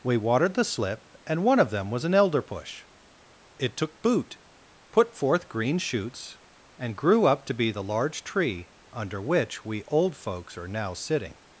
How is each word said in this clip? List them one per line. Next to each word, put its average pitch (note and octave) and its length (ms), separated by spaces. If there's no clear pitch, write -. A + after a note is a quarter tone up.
We B2 140
watered B2 380
the A#3+ 80
slip, - 520
and D#3+ 160
one B3 160
of D3 100
them G2+ 220
was B2 140
an F3 80
Elderbush. D#3 720
It B2 180
took - 240
boot, A3+ 380
put A#3 260
forth D3+ 340
green A#2 280
shoots, - 640
and A#2 200
grew G#3 280
up C#3+ 200
to - 80
be A2+ 180
the G2+ 120
large A2 400
tree G#2+ 480
under G#2 300
which C3+ 420
we G#2+ 240
old E3 280
folks F2+ 420
are F2+ 100
now G2+ 260
sitting.' G2 440